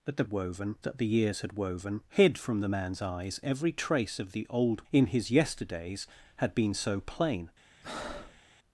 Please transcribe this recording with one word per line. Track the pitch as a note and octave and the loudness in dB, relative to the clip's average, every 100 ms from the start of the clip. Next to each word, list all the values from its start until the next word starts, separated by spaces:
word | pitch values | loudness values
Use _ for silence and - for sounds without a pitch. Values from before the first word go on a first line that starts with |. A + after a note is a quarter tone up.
But | - C#3 | -6 -2
the | A#2 | -2
woven | G2+ F#2 F2 G#2 G#2+ | 0 -2 -4 -6 -4
that | - - | -8 -2
the | A2 | 2
years | A2+ G#2+ G2 | 4 4 0
had | - | -6
woven | G2+ F#2+ F2+ G2 G#2 - | -4 -2 -2 -4 -6 -2
hid | - G3 - | 6 6 4
from | - G#2+ | -2 0
the | G2+ | 0
man's | G2 F#2 F#2 | 0 -2 -4
eyes | G2 F2+ F#2+ - | -4 -4 -6 -6
every | C3+ C3+ E3 | -4 -2 -2
trace | D#3+ - D3+ G#2+ - | -2 0 0 0 -6
of | G2 | -6
the | G#2+ - | -6 -2
old | B2 A#2+ G#2+ - | 2 2 2 2
in | C#3+ B2 | 4 6
his | B2 G2+ | 2 4
Yesterdays, | B2+ D#3+ - A2 E2+ F2 G2 - - - - | 4 4 -4 -6 -6 -6 -10 -12 -18 -20 -2
had | A#2+ - | 0 2
been | G#2+ | 2
so | F#2+ - G2 | 2 -2 -2
plain. | - - E3 G2 E2+ _ _ - - - - - - - - - _ | -4 -2 0 0 -6 _ _ -20 -12 -10 -10 -10 -14 -20 -20 -20 _